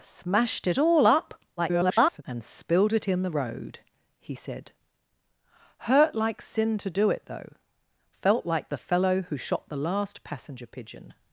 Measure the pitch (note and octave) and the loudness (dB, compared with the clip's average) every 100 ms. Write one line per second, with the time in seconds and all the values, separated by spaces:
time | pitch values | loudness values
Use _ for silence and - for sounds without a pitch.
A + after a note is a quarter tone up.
0 | - - F3+ G3+ A#3+ - F3+ F3 D#4+ E4+ | -18 -10 0 0 2 0 0 2 4 6
1 | A3 D4 - - _ - E3+ F3 F3+ A3 | 6 6 0 -20 _ -4 0 2 4 4
2 | D4 - C#3+ A#2+ - - - E3+ G#3 G#3+ | 2 0 -8 -8 -8 -18 0 2 4 0
3 | G3+ F3+ F#3 D3+ A#2+ A#2+ E2+ - _ _ | 0 -2 -2 -2 -4 -6 -10 -14 _ _
4 | _ _ - C3 - B2 - _ _ _ | _ _ -12 -10 -8 -12 -14 _ _ _
5 | _ _ _ _ _ _ _ _ - C4+ | _ _ _ _ _ _ _ _ 2 4
6 | D4+ A3 A3 - - - A3 A3 G3 E3+ | 4 2 -2 -2 -6 -2 0 0 -2 0
7 | G#3 - - A#2 - - _ _ _ _ | 2 0 -4 -12 -12 -18 _ _ _ _
8 | _ _ F#3+ A#3 F3 E3 - C#3 - F3+ | _ _ 0 2 0 -4 -4 -10 -2 0
9 | F#3 F#3 F3+ C#3 - - _ C#3+ D3+ G3 | 2 0 -2 -6 -2 -4 _ -6 -2 -2
10 | G3+ - - C3 - B2+ B2 - A2+ A#2+ | -4 -10 -10 -10 -10 -14 -14 -14 -14 -16
11 | A2+ - _ | -18 -20 _